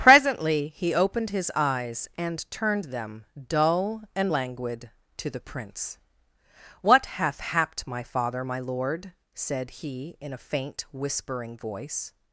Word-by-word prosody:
Presently 245 - +10
he 170 +2 -1
opened 195 +6 +3
his 195 -3 -1
eyes 125 -5 0
and 170 -1 -4
turned 210 -2 0
them, 110 - -8 0.2
dull 175 +8 +3
and 195 -3 +1
languid, 125 -4 -3 0.3
to - - -4
the - - -7
Prince. - - -7 0.9
"What - - +9
hath - - -1
happed - - 0
my 125 0 -5
father, 125 +1 -2
my 130 0 -3
Lord?" 130 +9 -3 0.2
said 130 -3 -3
he, 145 +2 -9
in 145 -2 -8
a - - -8
faint, 140 +2 -4
whispering 130 -4 -4
voice. 110 -4 -5
140 Hz, 135 wpm, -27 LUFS, 125-175 Hz, 0.9 s, Presently